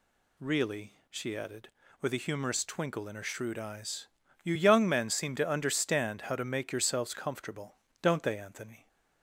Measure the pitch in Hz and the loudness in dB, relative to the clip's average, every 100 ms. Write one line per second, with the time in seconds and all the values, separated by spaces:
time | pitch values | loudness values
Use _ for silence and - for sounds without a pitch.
0 | _ _ _ _ 131 151 113 104 104 _ | _ _ _ _ -2 2 2 -2 -10 _
1 | _ - 123 104 104 107 - _ - - | _ -8 -4 -4 -6 -10 -18 _ -20 -4
2 | 131 123 - 147 131 120 - - 151 113 | -2 -2 -2 -2 0 -2 -2 -4 -6 -6
3 | 104 104 104 - 120 113 110 107 107 - | -8 -8 -8 -4 -4 -4 -8 -8 -8 -10
4 | - _ _ _ 170 170 190 220 208 131 | -12 _ _ _ -2 6 8 8 8 4
5 | 113 - 147 131 151 147 143 - - 151 | 2 -2 -2 0 0 2 0 0 2 2
6 | 113 104 - 123 127 135 127 127 - 127 | 2 -4 -6 -4 -2 -4 -2 0 2 0
7 | 117 - 151 127 - 104 101 _ _ _ | -2 -4 -6 -6 -10 -12 -14 _ _ _
8 | 175 165 - 104 98 - 110 113 _ _ | 4 4 0 -2 -8 -14 -14 -16 _ _
9 | _ _ | _ _